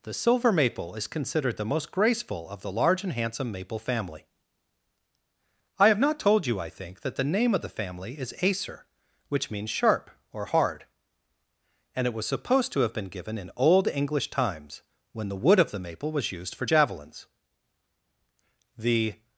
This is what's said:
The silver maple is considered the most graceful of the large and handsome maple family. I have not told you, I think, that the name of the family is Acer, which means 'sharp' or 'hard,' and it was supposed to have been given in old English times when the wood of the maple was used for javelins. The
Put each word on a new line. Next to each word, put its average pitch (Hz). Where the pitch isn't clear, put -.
The 110
silver 240
maple 117
is 110
considered 135
the 107
most 147
graceful 180
of 98
the 101
large 151
and 185
handsome 117
maple 98
family. 101
I 202
have 202
not 294
told 202
you, 107
I 82
think, 87
that 131
the 135
name 214
of 196
the 95
family 92
is 135
Acer, -
which -
means 104
'sharp' -
or 104
'hard,' 123
and 127
it 117
was 110
supposed 247
to -
have 117
been 98
given 98
in 90
old 175
English 143
times 82
when 110
the 98
wood 147
of 160
the 101
maple 90
was 151
used 90
for 127
javelins. 110
The 113